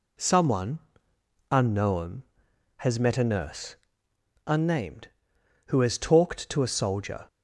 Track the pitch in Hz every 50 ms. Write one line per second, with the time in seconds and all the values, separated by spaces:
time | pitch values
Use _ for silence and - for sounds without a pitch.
0 | _ _ _ - - - 185 180 175 143 110 92 92 107 151 160 _ _ _ _
1 | _ _ _ _ _ _ _ _ _ _ 143 135 127 117 104 101 104 101 95 85
2 | 85 87 92 135 - _ _ _ _ _ _ _ _ _ _ - - 127 117 117
3 | 120 123 117 131 123 117 107 95 76 73 - - - - - _ _ _ _ _
4 | _ _ _ _ _ _ _ _ _ - 151 156 160 170 170 143 101 80 - -
5 | - - _ _ _ _ _ _ _ _ _ _ _ - - 135 123 120 - -
6 | - - 165 165 175 - - - - _ - 147 131 120 - - 120 101 95 101
7 | 101 - - - - _ _ _